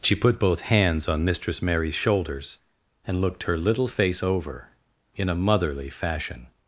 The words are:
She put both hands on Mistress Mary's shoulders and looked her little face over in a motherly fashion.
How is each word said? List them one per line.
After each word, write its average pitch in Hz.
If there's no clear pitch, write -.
She -
put 113
both 90
hands 92
on 80
Mistress 87
Mary's 82
shoulders 78
and 92
looked 92
her 87
little 113
face 92
over 80
in 95
a 87
motherly 85
fashion. 80